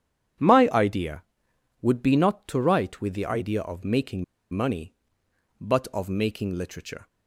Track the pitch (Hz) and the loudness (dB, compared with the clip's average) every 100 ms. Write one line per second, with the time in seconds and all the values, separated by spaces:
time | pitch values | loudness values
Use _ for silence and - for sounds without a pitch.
0 | _ _ _ _ 156 262 247 117 104 104 | _ _ _ _ 6 6 6 4 2 0
1 | 82 73 _ _ _ _ _ _ 117 123 | -6 -8 _ _ _ _ _ _ 0 2
2 | 131 139 185 208 - 131 135 185 95 - | 2 4 2 0 -6 -2 2 0 -2 -4
3 | 104 98 98 117 104 104 - 90 95 123 | -6 -4 -4 -4 -2 -4 -4 -8 -2 -2
4 | 135 95 90 _ _ 92 131 90 80 _ | -2 -8 -8 _ _ -4 -2 -4 -10 _
5 | _ _ _ _ _ _ 101 131 - 104 | _ _ _ _ _ _ -2 -2 0 -8
6 | 90 95 107 - 101 90 90 - - - | -4 -2 -2 -2 -6 -4 -6 -10 -14 -16
7 | - _ | -18 _